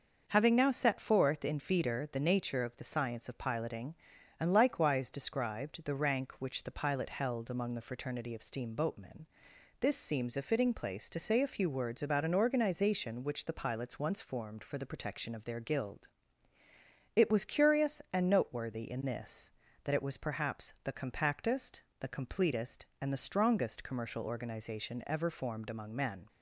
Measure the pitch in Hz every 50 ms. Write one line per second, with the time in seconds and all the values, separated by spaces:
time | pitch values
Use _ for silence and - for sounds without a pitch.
0 | _ _ _ _ _ _ - 208 208 233 233 240 262 277 254 - - 240 - -
1 | - - 220 202 156 139 151 - - 120 151 143 - - 190 175 151 123 117 120
2 | 143 147 - 135 143 165 190 196 - - - 127 123 120 - - 139 - - 156
3 | 139 120 120 117 - - - _ - 135 120 117 113 117 120 113 117 143 165 _
4 | - - - - - - _ _ 160 170 185 208 247 254 - - 160 147 139 131
5 | 127 - - 135 - - - 143 123 110 104 110 135 151 - - 151 - 143 135
6 | 147 143 139 131 131 - - - 135 127 - - - - - - - 143 143 131
7 | - - - - 143 127 120 117 117 117 123 123 120 120 120 120 - - 127 -
8 | - 131 123 123 117 120 117 110 - - - 147 123 113 113 123 156 156 - -
9 | 95 - - - 160 _ _ - - - - - - - _ _ - 285 285 -
10 | - - 160 131 123 120 - 139 - - 226 220 254 247 226 - - 101 92 104
11 | - - - 165 - - 214 247 277 262 - - 196 165 131 131 123 117 120 -
12 | 151 139 151 143 151 160 175 190 220 247 247 247 233 196 170 - 202 208 208 -
13 | - 117 113 120 131 143 143 - - - - - - 131 113 110 123 - - -
14 | 143 160 202 - - - 131 120 110 107 107 107 - - - 127 120 - - -
15 | - 127 - - - 120 117 110 - - 117 117 113 - 156 143 110 101 95 -
16 | - - _ _ _ _ _ _ _ _ _ _ - - - - - - - _
17 | _ _ _ 214 233 - 220 202 - - - - 294 302 302 302 302 294 - -
18 | - _ - 185 180 185 196 190 - - - 120 117 117 107 113 117 - - 127
19 | 135 135 117 113 107 - - - - - _ _ _ - _ _ _ - 143 -
20 | - 139 135 - - 151 139 156 151 139 - - - - - _ _ 139 - -
21 | - 127 - - 156 147 143 - - 220 254 269 - - - - _ _ _ _
22 | - - - - 131 - - - 190 165 131 113 120 - - - - _ _ _
23 | 143 139 139 131 - - - 196 214 240 233 185 127 107 - - - - 131 123
24 | 117 - - 117 113 - 120 113 120 117 113 110 - - 110 107 - - 120 123
25 | - - 151 151 165 170 - - 135 120 113 110 110 113 110 110 107 107 110 131
26 | 139 120 98 90 87 - _ _